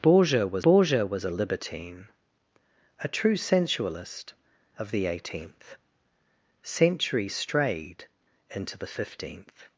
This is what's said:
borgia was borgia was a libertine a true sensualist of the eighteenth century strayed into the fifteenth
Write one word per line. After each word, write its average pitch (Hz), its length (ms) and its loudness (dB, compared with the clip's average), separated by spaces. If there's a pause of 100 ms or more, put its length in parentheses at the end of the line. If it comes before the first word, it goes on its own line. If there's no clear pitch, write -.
borgia 156 460 6
was 95 180 -4
borgia 160 440 6
was 95 180 -4
a 92 80 -2
libertine 90 760 -6 (960)
a - 20 -4
true 214 300 2
sensualist 104 960 -2 (420)
of 104 140 -8
the 98 160 0
eighteenth - 720 -8 (880)
century 156 640 0
strayed 90 800 -4 (440)
into 98 260 -8
the - 100 -10
fifteenth - 800 -10 (120)